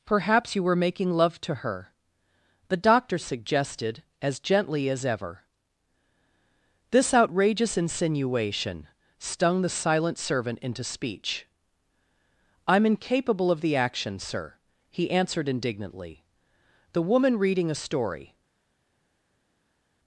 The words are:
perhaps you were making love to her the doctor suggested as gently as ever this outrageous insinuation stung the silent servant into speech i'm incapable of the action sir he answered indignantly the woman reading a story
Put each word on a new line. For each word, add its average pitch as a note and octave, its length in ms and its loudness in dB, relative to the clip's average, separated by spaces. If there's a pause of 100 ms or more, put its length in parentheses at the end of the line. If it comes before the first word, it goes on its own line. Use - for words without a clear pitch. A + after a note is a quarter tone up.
perhaps G#3+ 500 2
you G3 80 0
were F3+ 120 4
making F3+ 380 0
love E3 280 2
to C#3+ 200 -6
her F#2+ 320 -6 (760)
the F#3+ 80 0
doctor A3 420 2
suggested A#2+ 800 -4 (180)
as C#3 200 -4
gently D#3 500 0
as C3 160 -4
ever G2 380 -4 (1500)
this C4 240 4
outrageous G#3+ 640 2
insinuation B2+ 1080 -2 (320)
stung F3+ 420 0
the F3 80 0
silent D#3+ 480 0
servant A#2+ 420 -2
into B2 240 -6
speech - 600 -8 (1200)
i'm G3+ 200 6
incapable G#3+ 640 2
of D#3 100 0
the D#3 140 2
action B2 420 -2
sir F2+ 380 -8 (340)
he - 220 -4
answered F3+ 360 0
indignantly G2+ 760 -6 (680)
the E3+ 100 0
woman B3 340 2
reading F#3+ 320 2
a D3+ 60 -2
story G2 640 -6 (1700)